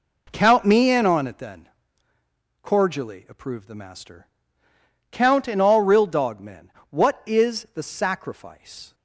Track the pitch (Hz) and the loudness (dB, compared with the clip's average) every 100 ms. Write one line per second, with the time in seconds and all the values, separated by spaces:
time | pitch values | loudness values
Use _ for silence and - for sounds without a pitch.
0 | _ _ _ - 208 240 202 214 254 254 | _ _ _ 0 4 4 4 4 4 2
1 | 202 165 131 - 120 92 76 _ _ _ | 2 0 -2 -10 -16 -16 _ _ _ _
2 | _ _ _ _ _ _ - 202 190 143 | _ _ _ _ _ _ -2 0 0 -4
3 | 117 95 - 104 139 120 101 107 95 92 | -12 -14 -20 -16 -12 -12 -12 -18 -16 -20
4 | - 87 _ _ _ _ _ _ _ _ | -20 -20 _ _ _ _ _ _ _ _
5 | _ - 254 277 262 202 196 220 196 208 | _ -2 2 2 -2 0 2 4 4 2
6 | 208 156 127 104 104 90 - _ _ 143 | 2 -2 -4 -8 -18 -20 -20 _ _ 0
7 | 240 - - 220 233 220 - - - - | 0 0 -2 0 0 -2 -14 -14 -14 -6
8 | 190 185 - - 90 78 - - - _ | -6 -6 -10 -14 -20 -20 -20 -20 -20 _